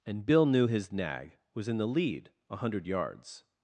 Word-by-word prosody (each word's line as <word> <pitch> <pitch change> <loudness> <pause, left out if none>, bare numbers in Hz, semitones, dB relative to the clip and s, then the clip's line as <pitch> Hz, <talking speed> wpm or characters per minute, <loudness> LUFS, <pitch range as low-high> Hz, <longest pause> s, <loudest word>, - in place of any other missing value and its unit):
and 105 -1 -7
Bill 160 +4 +7
knew 130 -3 +5
his 105 -5 -2
nag 75 -10 -6 0.2
was 110 - -7
in 115 -1 -1
the 110 -1 0
lead. 165 +8 -2 0.2
A - - -9
hundred 105 -7 -4
yards 95 -2 -6
110 Hz, 200 wpm, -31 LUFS, 95-120 Hz, 0.2 s, Bill